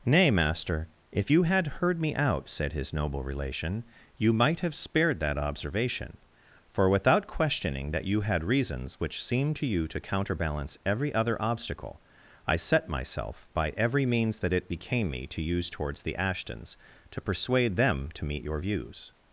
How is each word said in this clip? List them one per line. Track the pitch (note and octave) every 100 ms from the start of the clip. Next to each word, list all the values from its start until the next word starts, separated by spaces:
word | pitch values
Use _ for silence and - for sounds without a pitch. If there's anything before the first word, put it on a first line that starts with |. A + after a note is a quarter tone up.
"Nay, | - D#3 F3
Master, | G2 D#2 D#2+ - D#2+ E2+ _ _
if | G2 -
you | D#3
had | E3+ F#3+ D#3+ -
heard | F3 E3+
me | D#3
out," | - C#3 D2+ -
said | - C#2+
his | D2+ C2
noble | D2+ D2 C2+
relation, | C2+ C#2 C2+ C2+ E2 G#2 A#2 - - -
"you | A2
might | A2 B2+ E3+
have | F3
spared | - - D#3+ E3 F2
that | D2+ C#2+
observation; | C#2+ C#2+ D2 F#2+ B2 - B1 - _ _ - - _
for, | - F#2+
without | F#2+ D#3+ D#3+ -
questioning | - D#3 - E2+ C2+ C#2
that | D#2
you | D#2 G#2
had | G2+ F2
reasons | E2+ C3+ C3 C2 C2 -
which | D#2 -
seemed | - B2 C#3+ D3
to | C#3
you | F#2 D#2+
to | D#2+
counterbalance | - G2 G2 E2 E2 D2 C#2+ - G2
every | G#2+ D3
other | A2 A2+ A2+
obstacle, | A2 A#2 - - G1+ - _ - - - -
I |
set | E2 - D#3 -
myself, | C#2 B1 - G#1 - -
by | E2 D#2
every | - A#2 C#3 C3
means | A#2+ A2+ G#2
that | F#2
it | F2+ -
became | - - B2 F#2+
me | C2 C2
to | -
use | D#2+ F2 E2+
towards | - C#2+ D2
the | -
Ashtons, | C#2+ F#2+ F2+ - A1+ A1+ - - - -
to | -
persuade | - F#2 - B2+ A#2+
them | F2+ B2+ C#2+ C#2
to | -
meet | D2+ D2
your | D2 D2+
views." | F#2 G2 A1+ - - _ _